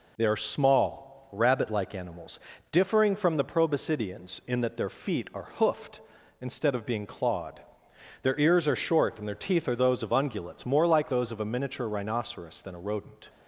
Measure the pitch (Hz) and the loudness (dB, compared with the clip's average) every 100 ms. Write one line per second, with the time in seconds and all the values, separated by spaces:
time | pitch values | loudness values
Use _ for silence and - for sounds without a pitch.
0 | _ - 110 107 - - 139 135 98 - | _ 0 2 2 -2 2 4 6 2 -2
1 | - - - 101 120 131 123 104 95 95 | -18 -20 -14 2 2 4 2 -2 -2 -6
2 | 90 85 82 - - - _ 175 190 214 | -10 -12 -14 -16 -18 -20 _ 0 2 4
3 | 214 196 175 156 - 165 165 143 - 147 | 2 2 0 0 0 2 2 0 -2 -2
4 | 101 95 - - - 123 117 - 98 - | -2 -6 -12 -14 -4 -2 -2 -2 -6 -4
5 | - 156 101 98 90 - 220 - - - | -4 -4 -4 -10 -12 2 2 2 -12 -20
6 | - - - _ 127 - 151 123 110 110 | -20 -20 -20 _ -10 -2 0 0 -2 -4
7 | 104 - 123 95 78 - - _ _ - | -4 -2 0 0 -4 -12 -20 _ _ -20
8 | - - 131 147 151 175 147 123 - 160 | -20 -2 0 4 4 4 4 0 2 4
9 | 113 - 104 101 - 175 143 120 127 123 | 2 0 -8 -6 0 0 2 2 2 2
10 | 104 123 139 107 87 - 123 143 170 160 | 2 0 0 -4 -8 -8 0 2 4 2
11 | - 123 120 110 107 120 135 - 117 104 | 2 0 0 -4 -2 -2 -4 -4 -4 -2
12 | 101 117 - - 82 - 95 87 95 107 | -2 -4 -4 -10 -12 -12 -12 -8 -4 -4
13 | 92 - - _ | -6 -20 -20 _